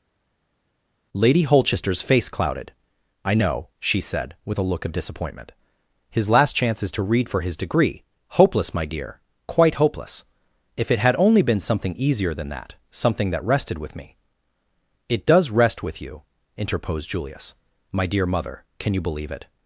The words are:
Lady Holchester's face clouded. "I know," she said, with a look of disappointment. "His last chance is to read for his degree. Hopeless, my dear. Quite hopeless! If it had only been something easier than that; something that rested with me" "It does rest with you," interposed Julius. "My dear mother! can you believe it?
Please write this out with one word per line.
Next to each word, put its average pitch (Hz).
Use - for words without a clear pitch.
Lady 127
Holchester's 123
face 127
clouded. 67
"I 98
know," 80
she -
said, 71
with 104
a 95
look 92
of 82
disappointment. 78
"His 104
last 135
chance 117
is 101
to 107
read 117
for 87
his 87
degree. 127
Hopeless, 175
my 82
dear. 71
Quite 165
hopeless! -
If 117
it 113
had 123
only 208
been 120
something 95
easier 107
than 73
that; 71
something 107
that 80
rested 113
with 76
me" -
"It 117
does 160
rest 113
with 82
you," 73
interposed 87
Julius. -
"My 95
dear 95
mother! 80
can 104
you 92
believe 76
it? -